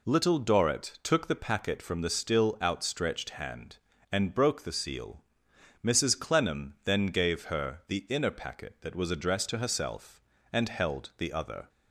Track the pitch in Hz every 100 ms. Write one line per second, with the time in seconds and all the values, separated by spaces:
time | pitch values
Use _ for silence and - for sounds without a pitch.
0 | - 156 175 160 113 104 80 65 - -
1 | - 160 - 160 - 107 - 76 - 85
2 | 85 - - 113 110 - 87 82 - -
3 | 85 - - - 69 60 58 - _ _
4 | _ 101 95 104 143 143 - - - 64
5 | 53 60 _ _ _ _ - _ 113 123
6 | 135 - - 160 104 71 69 - - 98
7 | 98 92 87 82 - 80 69 71 - 98
8 | - 139 120 - 64 - - _ 80 85
9 | 87 82 90 95 - 113 120 - 67 55
10 | - - _ _ _ 117 113 - 85 69
11 | - _ 85 78 73 50 - _ _